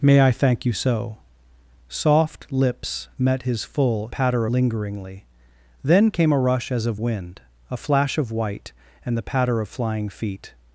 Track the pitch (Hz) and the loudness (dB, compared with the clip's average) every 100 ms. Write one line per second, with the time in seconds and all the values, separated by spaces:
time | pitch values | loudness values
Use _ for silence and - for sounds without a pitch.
0 | 139 139 135 123 135 123 123 113 131 117 | 6 6 6 4 2 2 -2 -2 -2 -2
1 | 110 107 _ _ _ _ _ _ _ - | -6 -12 _ _ _ _ _ _ _ -2
2 | 156 151 156 - - 135 131 - - - | 2 2 2 -6 -4 0 0 -2 -10 -12
3 | - - 127 131 127 117 - - 131 110 | -14 -2 0 0 -2 -4 -4 0 0 0
4 | 110 - 127 123 113 127 127 113 104 101 | -6 -2 0 0 0 2 0 0 -4 -6
5 | 95 95 _ _ _ _ _ _ 135 180 | -10 -14 _ _ _ _ _ _ 2 4
6 | 220 185 160 143 127 127 - 123 113 104 | 4 2 2 4 2 0 -2 -2 -2 -2
7 | 117 107 90 90 _ _ _ 127 - 139 | -4 -4 -8 -14 _ _ _ -10 0 0
8 | 139 - 120 113 110 101 - _ _ _ | 2 -2 -4 -2 -4 -6 -12 _ _ _
9 | - 117 - 131 123 117 107 - 113 107 | -4 -4 -2 0 0 0 -2 -4 -4 -2
10 | 104 - 107 95 - _ _ | -6 -4 -6 -6 -14 _ _